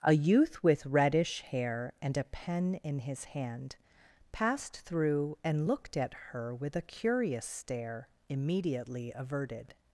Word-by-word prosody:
A 155 - +8
youth 200 - +6
with 155 -4 +6
reddish 145 +4 +4
hair 120 -1 -3
and 140 0 -2
a 140 - +2
pen 180 +5 -2
in 145 -2 -3
his 135 +1 -6
hand 130 -2 -7 0.6
passed 230 +5 -1
through 150 -3 +1
and 155 0 +1
looked 255 - -1
at 130 -2 -1 0.2
her 120 -1 -6
with 145 +5 -6
a 175 - 0
curious 225 - 0
stare 115 -3 -6 0.2
immediately 135 -6 -2
averted. 135 -4 -6
145 Hz, 140 wpm, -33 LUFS, 125-170 Hz, 0.6 s, A